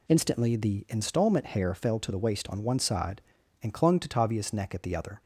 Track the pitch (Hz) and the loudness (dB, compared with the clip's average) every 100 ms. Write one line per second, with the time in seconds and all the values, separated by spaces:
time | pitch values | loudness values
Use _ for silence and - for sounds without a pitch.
0 | - 160 - - 117 117 107 101 - 110 | 4 4 4 0 2 2 0 -2 -4 -4
1 | - 156 214 180 - 110 90 90 120 110 | -2 2 4 2 0 -2 -2 0 -2 -2
2 | - 98 113 101 - 95 110 127 - 101 | -4 -2 -2 -2 -6 -4 -2 0 0 -2
3 | 85 98 _ _ _ _ 110 - 165 180 | -2 -8 _ _ _ _ -10 2 4 4
4 | - 120 113 110 101 107 98 - 90 82 | 2 0 2 0 -2 -4 -4 -6 -4 -4
5 | - 101 | -6 -14